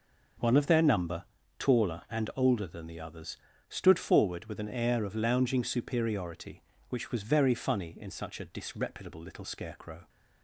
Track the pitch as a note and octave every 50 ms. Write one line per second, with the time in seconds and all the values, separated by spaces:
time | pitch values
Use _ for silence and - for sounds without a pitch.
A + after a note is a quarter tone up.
0 | _ _ _ _ _ _ _ - - A#2 A#2 D3 C#3+ - E3+ D#3+ E3 D3 A2+ F#2
1 | F2 E2 E2+ E2+ - _ _ _ _ _ _ _ - - B2+ A#2 G#2+ F2+ E2 F2
2 | - _ A#2 A2+ A2 - - C3+ C3 C3 B2 G#2+ G2+ E2 E2+ E2+ D#2+ E2 E2 E2
3 | E2 D#2+ D#2+ E2 E2 - - _ _ _ _ _ _ _ - - - F#3 F#3 -
4 | - - F3+ D3 A2 F#2 F2 F2 - A2 G#2+ G2 G#2+ G#2+ G#2+ B2 A#2 A#2+ B2 A#2
5 | G#2+ G2 F#2+ A2 A2 A#2 B2 B2+ B2+ A#2 C3 B2+ A#2 - - B2 A#2 - B2 A#2+
6 | A#2 A2+ G#2+ G2 F2+ E2+ E2 - - - E2+ - _ _ _ _ _ _ B2+ A#2+
7 | - - - A2 G2+ A2 D3 D3+ C#3 C3 A#2+ - - - B2 G2+ F2+ E2 E2+ -
8 | - G2 - - G#2 F#2 - - F#2+ D#2+ - G2+ - - - G#2 B2 - - -
9 | F#2 F2+ E2 E2 E2 E2 - - F#2+ - - - F#2 E2 D#2 _ - - D#2+ E2
10 | F2 _ _ _ _ _ _ _